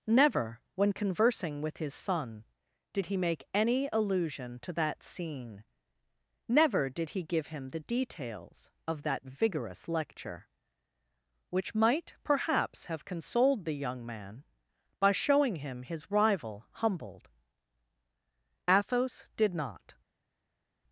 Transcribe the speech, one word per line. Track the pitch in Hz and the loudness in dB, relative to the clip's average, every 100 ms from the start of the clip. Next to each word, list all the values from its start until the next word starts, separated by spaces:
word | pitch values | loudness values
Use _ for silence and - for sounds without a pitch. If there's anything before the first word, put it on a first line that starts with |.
| - | 4
Never, | 233 285 156 113 117 _ | 4 6 2 -2 -8 _
when | - 202 | 0 2
conversing | - 202 180 233 - 165 147 | 2 -2 4 2 2 -6 -4
with | 151 - | -6 -4
his | 151 | -6
son, | - - 175 120 110 - _ _ _ _ | -4 -2 -2 -2 -10 -16 _ _ _ _
did | 202 180 | -6 -2
he | 190 | 0
make | 175 165 - | 0 -2 -2
any | 202 226 254 277 | 0 2 2 0
allusion | 226 208 190 165 143 123 123 | 0 2 0 0 -4 -8 -8
to | - | -6
that | 151 156 - | -2 -2 -4
scene; | - - 170 143 120 104 - _ _ _ _ _ _ _ - | -10 -6 -6 -6 -8 -12 -16 _ _ _ _ _ _ _ 0
never | 254 311 202 135 | 4 4 2 0
did | 135 160 | -2 -4
he | 196 | -4
give | 160 165 - | -2 -2 -2
him | 151 131 | -8 -6
the | 160 | -8
details | - 240 262 - 123 101 87 - - _ - | -4 -2 -2 -6 -8 -8 -12 -16 -20 _ -6
of | 156 | -4
that | 147 139 | -2 -2
vigorous | 131 131 220 165 110 90 - | -4 -2 0 0 -4 -6 -2
lecture, | 165 156 - 107 87 _ _ _ _ _ _ _ _ _ _ _ | -2 -2 -8 -10 -10 _ _ _ _ _ _ _ _ _ _ _
which | 185 - | -2 -2
might, | 214 220 302 - - | 2 4 4 -4 -16
perhaps, | - 277 - 247 117 - | 0 0 2 2 0 -4
have | - 165 | -6 -8
consoled | - 170 - 240 269 247 | -4 -6 -2 4 4 4
the | 160 143 | -2 -2
young | 135 127 | -4 -4
man, | 120 110 98 113 - _ _ _ _ _ | -6 -8 -8 -12 -16 _ _ _ _ _
by | 196 | 4
showing | 196 - 285 277 165 | 4 4 4 4 0
him | 139 123 | -6 -8
his | 127 160 - | -6 -8 0
rival | 208 220 196 113 104 _ - | 2 4 2 -2 -10 _ 0
humbled. | 226 175 113 92 - _ _ _ _ _ _ _ _ _ _ _ _ _ - | 0 0 -8 -14 -20 _ _ _ _ _ _ _ _ _ _ _ _ _ 4
Athos | 190 - 247 254 - - | 4 4 0 0 -4 -12
did | - 214 | 0 2
not | 175 131 87 - - _ _ _ _ _ _ _ _ _ | 2 -4 -8 -18 -20 _ _ _ _ _ _ _ _ _